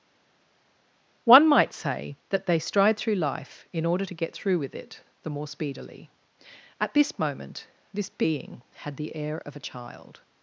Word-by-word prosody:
One 265 +6 +11
might 295 - +5
say 145 - -5
that 195 0 -1
they 170 -2 +3
stride 205 +5 +3
through 215 0 -1
life, 150 -6 -4
in 165 -2 -3
order 180 +3 +1
to 185 -2 -6
get 165 0 -5
through 190 -4 0
with 140 -3 -6
it - - -12 0.2
the - - -6
more 150 0 -5
speedily. 145 -1 -8 0.7
At - - -1
this 295 +1 +3
moment, - - -5 0.2
this 200 -1 -4
being 150 -5 -3
had 145 -2 -10
the 155 +1 -7
air 150 0 -5
of 145 - -11
a 145 - -11
child. 125 -3 -12
165 Hz, 165 wpm, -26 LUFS, 150-200 Hz, 0.7 s, One